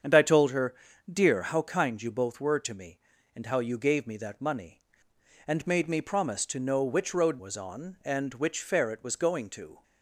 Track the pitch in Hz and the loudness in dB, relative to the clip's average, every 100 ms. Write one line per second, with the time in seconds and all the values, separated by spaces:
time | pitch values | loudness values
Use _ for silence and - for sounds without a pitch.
0 | 139 151 147 156 143 135 127 - - - | 8 6 8 6 6 0 -2 -4 -20 -20
1 | - 175 185 101 87 160 151 185 143 107 | -8 4 4 4 0 -2 -2 -2 -2 -2
2 | 117 107 120 - 143 151 - 101 90 - | -6 -2 -2 -2 -2 -2 -4 -12 -14 -20
3 | _ _ _ - 117 131 117 120 143 147 | _ _ _ -12 -2 -2 0 0 2 2
4 | 120 107 104 104 147 131 82 _ _ _ | -2 -8 -10 -6 -4 -4 -8 _ _ _
5 | _ _ _ _ - 156 175 180 160 160 | _ _ _ _ -4 -4 0 0 2 -2
6 | - 202 156 101 - 135 127 135 135 151 | -2 -2 -2 -4 -4 -4 0 0 2 0
7 | 185 180 165 135 95 101 95 - 185 185 | -2 2 2 0 -8 -10 -10 -10 -14 -12
8 | 143 139 139 117 160 - - 180 113 110 | -4 -2 -4 -2 -4 -4 0 0 2 -2
9 | 123 - 170 170 104 - 78 - _ _ | -6 -2 0 -2 -8 -12 -14 -16 _ _